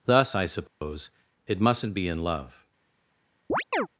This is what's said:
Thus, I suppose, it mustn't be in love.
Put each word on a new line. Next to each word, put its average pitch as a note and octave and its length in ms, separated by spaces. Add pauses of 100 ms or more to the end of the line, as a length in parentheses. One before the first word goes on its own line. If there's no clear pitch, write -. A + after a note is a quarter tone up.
Thus, B2+ 300
I F#2+ 120
suppose, - 640 (360)
it G2 140
mustn't A2+ 360
be F2+ 140
in E2 140
love. D#2 440 (1300)